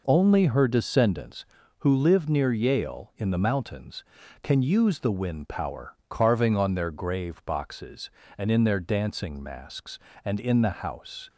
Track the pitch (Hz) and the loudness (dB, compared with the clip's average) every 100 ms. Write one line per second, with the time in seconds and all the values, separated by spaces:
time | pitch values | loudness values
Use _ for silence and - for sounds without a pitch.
0 | - 151 196 202 175 120 131 120 - 139 | 4 4 6 6 4 4 4 2 2 2
1 | 113 78 60 - - _ _ _ 143 135 | 4 0 -8 -18 -20 _ _ _ 0 4
2 | 147 190 151 151 131 113 120 131 73 62 | 4 2 2 0 2 2 0 0 -2 -8
3 | - _ 98 90 104 139 - 67 65 - | -14 _ -2 0 0 -2 -6 -12 -14 -18
4 | _ - - - - 139 131 208 226 175 | _ -20 -20 -16 0 2 4 2 2 0
5 | 120 95 92 78 71 - 76 67 - _ | -2 -2 -4 -6 -10 -6 -6 -8 -16 _
6 | _ - 113 117 117 104 98 92 85 78 | _ 2 2 4 2 2 0 0 -4 -4
7 | 90 92 87 80 - 76 67 - 64 - | -6 -4 -6 -10 -8 -6 -8 -14 -16 -16
8 | - _ - - 101 113 113 101 87 104 | -18 _ -20 -8 0 2 2 2 0 -2
9 | 107 - 87 71 69 65 73 - - - | -2 -6 -8 -8 -12 -14 -14 -18 -16 -20
10 | - - 104 101 123 120 110 - 87 62 | -20 -12 -6 -4 0 2 2 -2 -8 -10
11 | - - - | -16 -18 -18